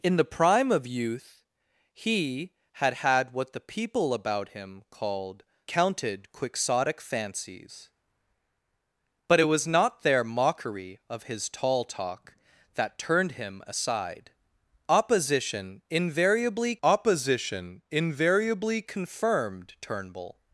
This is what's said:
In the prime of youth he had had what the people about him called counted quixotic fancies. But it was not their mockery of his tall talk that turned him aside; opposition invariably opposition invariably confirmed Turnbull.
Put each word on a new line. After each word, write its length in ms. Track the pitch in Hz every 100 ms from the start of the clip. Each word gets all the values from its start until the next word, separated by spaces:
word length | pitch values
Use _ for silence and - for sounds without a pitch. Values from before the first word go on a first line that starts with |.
In 140 | 180 180
the 80 |
prime 460 | 156 - 170 214 269
of 160 | 180 123
youth 580 | 123 117 120 - - _ _ _ _ _
he 600 | - 226 220 143 127 180 _ _
had 220 | - 139
had 380 | 123 135 131 127
what 200 | 127 131
the 60 | -
people 560 | - - 226 254 156
about 340 | 117 107 104 101
him 320 | 104 95 95 _
called 540 | - 107 98 95 95 _ _ -
counted 680 | 170 185 190 120 98 -
quixotic 680 | - 123 - - 123 139 -
fancies. 880 | - 120 104 - - 92 - - - _ _ _ _ _ _ _ _ _ _ _ _ _ -
But 140 | 170
it 60 | 156
was 200 | 156 160
not 380 | 165 226 _
their 200 | 156 135
mockery 760 | 113 117 135 - 120 101 92 95 _
of 140 | 117
his 260 | - 110 -
tall 340 | - 131 131
talk 520 | 117 - 90 92 - _ _ _ _ -
that 240 | 110 -
turned 320 | - 170 185
him 320 | 127 104 98 -
aside; 640 | - - 113 90 - - _ _ _ _ _ -
opposition 920 | 180 - 214 139 139 - 107 95 98 _
invariably 840 | 160 175 151 180 226 240 208 240 233
opposition 1000 | 151 208 233 170 127 123 - 95 87 90 _
invariably 920 | 151 165 143 165 190 220 214 214 226
confirmed 960 | - 202 175 - 226 190 110 92 90 -
Turnbull. 600 | - 104 95 92 90 - _